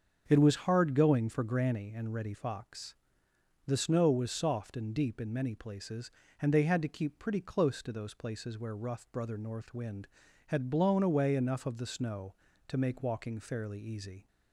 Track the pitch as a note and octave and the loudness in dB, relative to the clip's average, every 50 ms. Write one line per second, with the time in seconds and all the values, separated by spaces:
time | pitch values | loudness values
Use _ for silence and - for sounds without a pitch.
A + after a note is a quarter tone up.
0 | _ _ _ _ _ - D3+ C#3+ D3 D3 C#3+ - - - F3+ F3+ F3 D3+ B2+ C#3 | _ _ _ _ _ 4 6 8 8 8 6 4 0 2 4 4 4 4 6 6
1 | D#3 D#3 D3 A#2+ A2+ A2 - - A#2+ G#2+ B2 B2+ B2+ B2+ A#2+ G#2 G2+ G#2 A2 A2+ | 6 6 6 4 2 0 -2 -4 -4 -2 0 0 2 2 0 -2 -4 -8 -8 -6
2 | A2+ A2 A2 A2+ G#2+ G#2+ G2+ - - A#2+ G#2+ G2 A2+ _ - - - - - _ | -6 -4 -4 -4 -4 -6 -8 -6 -6 -6 -6 -8 -12 _ -16 -16 -16 -16 -16 _
3 | _ _ _ _ _ _ _ _ _ _ _ _ _ C3+ C#3 C3 - - D#3+ E3+ | _ _ _ _ _ _ _ _ _ _ _ _ _ -2 0 0 2 2 4 6
4 | F3 D#3+ C3 B2 B2 A#2 - - - D#3+ C3 G#2+ - - - B2 A2 G#2+ A2 C#3+ | 6 6 4 4 0 -4 -4 -2 0 0 0 -2 -4 -8 -10 -8 -6 -4 -2 -2
5 | D3 A#2+ G#2 - A#2 G#2+ A2+ B2+ C3 B2+ G#2+ - - A2+ G2+ G2 - - A2 A#2 | -2 -2 -2 -6 -6 -6 -4 -4 -4 -4 -6 -8 -10 -12 -12 -12 -10 -10 -10 -10
6 | B2 - _ _ _ _ _ _ D3 D3 D3 D3+ D3+ D#3+ F3+ E3+ D#3 D3 - - | -10 -14 _ _ _ _ _ _ 2 4 4 6 4 4 2 0 0 -4 -4 -4
7 | E3 D3 _ _ - A3+ G#3+ F#3 - - - - F3 C3+ B2+ - - - G#2+ A2 | -4 -4 _ _ -6 -4 -4 -4 -6 -4 0 2 2 2 2 -2 -8 -8 -8 -6
8 | G#2+ G#2 - _ - A#2 A2 - - A#2+ A2+ A2 A#2 A2+ G#2+ G#2 A2+ B2 A#2+ A2+ | -8 -10 -10 _ -8 -8 -8 -6 -8 -10 -8 -8 -8 -8 -8 -6 -6 -8 -8 -8
9 | - _ - B2 A#2 A2+ A2+ G#2 G#2+ A2+ A2+ A2+ A2 - - A#2+ A#2+ A2+ G2+ G2 | -12 _ -8 -6 -6 -4 -6 -6 -6 -6 -8 -8 -10 -10 -10 -8 -8 -6 -8 -10
10 | G2+ - _ - - _ _ _ _ - D#3 C#3+ B2+ B2+ C#3+ D#3 F3+ G3 G3 F#3+ | -10 -14 _ -20 -20 _ _ _ _ -4 -2 -2 -2 0 2 2 4 4 4 4
11 | G3 F#3 D#3 C#3+ C#3 C#3 C#3 C3+ B2+ B2+ C3 B2+ - C3+ A#2 A#2 B2+ - - - | 2 2 2 4 4 4 2 2 2 0 -2 -2 -4 -6 -6 -6 -8 -8 -4 -4
12 | B2+ A#2 G#2+ G2 F#2+ F#2+ - _ _ _ _ _ _ - - C3 C3 B2+ B2+ - | -4 -4 -4 -6 -10 -12 -16 _ _ _ _ _ _ -4 -2 0 0 0 -2 -2
13 | - B2 A2+ G#2+ - A#2+ A2+ A2 - - B2+ A#2 G#2+ G#2 G2+ G#2 G#2+ A2+ A2 G#2 | -2 -2 -2 -2 -4 -8 -8 -8 -8 -6 -6 -6 -6 -6 -8 -8 -8 -8 -8 -8
14 | G2 G2 F#2 G2 _ _ _ _ _ _ | -8 -10 -12 -16 _ _ _ _ _ _